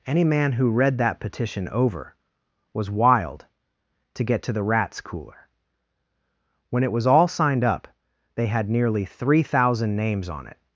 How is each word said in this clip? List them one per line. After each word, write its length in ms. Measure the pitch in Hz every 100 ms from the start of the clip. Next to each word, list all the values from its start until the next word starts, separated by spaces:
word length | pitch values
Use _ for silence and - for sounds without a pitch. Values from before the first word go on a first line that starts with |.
Any 180 | - 156
man 300 | 160 151 143
who 180 | 123 127
read 260 | 113 135 123
that 220 | 117 -
petition 500 | 104 - 113 - 90
over 460 | 113 127 85 - _ _ _ _ _ _
was 160 | 110 101
wild 560 | 104 120 123 80 69 - _ _ _ _ _ _
to 80 | -
get 180 | 117 113
to 100 | -
the 100 | 107
Rats' 380 | 104 113 98 -
Cooler. 460 | - 85 71 - _ _ _ _ _ _ _ _ _ _ _ _ _
When 140 | 123
it 80 | 127
was 140 | 113
all 220 | 120 143 175
signed 360 | - 151 131
up 240 | 120 85 - _ _ _ _
they 120 | - 117
had 220 | 113 107
nearly 360 | 117 120 107
three 380 | 95 - 123 156
thousand 520 | 151 139 123 117 110
names 340 | 104 110 104 87
on 180 | 73 58
it. 100 | - _